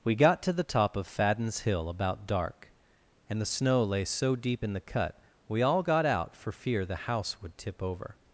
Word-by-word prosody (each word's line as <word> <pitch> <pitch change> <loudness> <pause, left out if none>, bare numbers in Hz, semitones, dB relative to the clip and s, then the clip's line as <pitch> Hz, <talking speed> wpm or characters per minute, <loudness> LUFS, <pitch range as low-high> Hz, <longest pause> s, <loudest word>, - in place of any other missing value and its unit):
We 115 -1 +2
got 155 +9 +7
to 185 - +2
the 180 +1 0
top 105 -9 +2
of 100 -2 -3
Fadden's 105 +6 0
Hill 90 -7 -1
about 95 +3 -3
dark, 95 -5 -3 0.6
and 105 - -3
the 105 - -1
snow 130 +1 +3
lay 100 -2 0
so 130 +8 +1
deep 125 -1 -2
in 105 -2 -3
the 95 - -4
cut - - -3 0.3
we 110 +3 +2
all 185 +8 +4
got 160 -2 +3
out 105 - 0
for - - -7
fear 110 -7 -2
the - - -5
house - - -3
would - - -14
tip - - -9
over. 95 -1 -6
110 Hz, 215 wpm, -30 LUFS, 95-130 Hz, 0.6 s, got